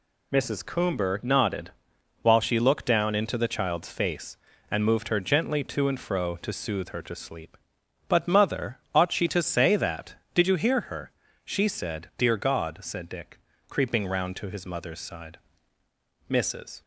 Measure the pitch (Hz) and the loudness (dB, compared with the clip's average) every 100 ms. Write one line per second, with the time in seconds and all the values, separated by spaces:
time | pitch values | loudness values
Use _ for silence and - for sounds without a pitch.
0 | _ _ _ 139 127 104 - - 180 135 | _ _ _ 0 2 -6 -4 0 0 2
1 | 95 98 123 135 104 85 80 _ _ _ | 0 0 2 4 4 0 -10 _ _ _
2 | _ _ 117 113 - 113 123 143 - 110 | _ _ 6 6 4 2 4 2 2 2
3 | 107 107 107 117 113 - 95 85 - - | 2 0 -2 -2 -2 -2 -2 -2 -8 -2
4 | 98 73 - - _ _ _ 104 107 113 | -2 -2 -12 -16 _ _ _ 0 2 2
5 | - 107 95 147 160 147 - - 139 135 | 0 -4 2 0 0 -4 -4 -2 -2 -2
6 | - 95 87 85 - - - 101 90 87 | -4 -2 -2 -4 -6 -6 -4 -4 -4 -10
7 | - - - 82 80 _ _ _ _ _ | -8 -10 -10 -12 -14 _ _ _ _ _
8 | _ 170 175 190 202 87 87 - _ 151 | _ 2 4 4 4 0 -6 -8 _ 4
9 | 175 - 170 175 160 - 139 196 101 80 | 4 2 0 0 0 4 4 4 0 -2
10 | - - _ - 175 185 214 262 - 78 | -10 -20 _ 2 4 4 2 0 -2 -10
11 | 71 _ _ _ - - 208 - 87 80 | -10 _ _ _ -6 0 0 0 -4 -6
12 | - - 120 110 131 131 80 80 - 95 | -10 0 2 4 2 0 -2 -6 -10 -10
13 | 85 90 - - _ _ _ - 131 113 | -8 -10 -12 -20 _ _ _ -2 0 0
14 | 98 95 92 92 98 95 92 87 82 82 | 0 -2 -2 -4 -6 -8 -6 -6 -6 -10
15 | - 85 80 80 _ _ _ _ _ _ | -12 -12 -14 -18 _ _ _ _ _ _
16 | _ _ _ 127 - 90 80 - | _ _ _ 0 0 -8 -14 -18